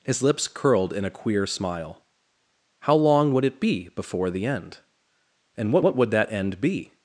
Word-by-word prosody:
His 130 -1 -2
lips 145 +2 +2
curled 95 -10 +1
in 100 -1 -4
a 95 - -5
queer 105 -3 -2
smile. 90 -5 -6 0.8
How 145 - +4
long 150 -2 +5
would 130 +1 +3
it 135 - -2
be 90 - -1
before 90 +1 -4
the 95 +4 -5
end? 140 +1 -5 0.8
And 110 -2 -3
what 180 +1 +4
what 190 +2 +3
would 125 -3 +2
that 110 0 +1
end 95 -2 -4
be? - - -2
110 Hz, 185 wpm, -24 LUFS, 95-140 Hz, 0.8 s, long